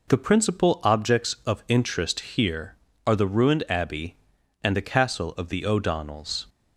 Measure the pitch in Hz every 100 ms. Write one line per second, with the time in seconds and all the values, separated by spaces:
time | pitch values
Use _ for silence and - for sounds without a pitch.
0 | _ 131 - 214 214 180 180 - 104 110
1 | 110 120 - - - 107 - 123 120 -
2 | 82 - - - 101 80 82 _ _ _
3 | - 107 98 104 131 156 - 87 82 78
4 | 85 _ _ _ _ _ - 98 - 131
5 | 127 - 82 - 87 92 90 107 98 78
6 | 76 73 76 - - _ _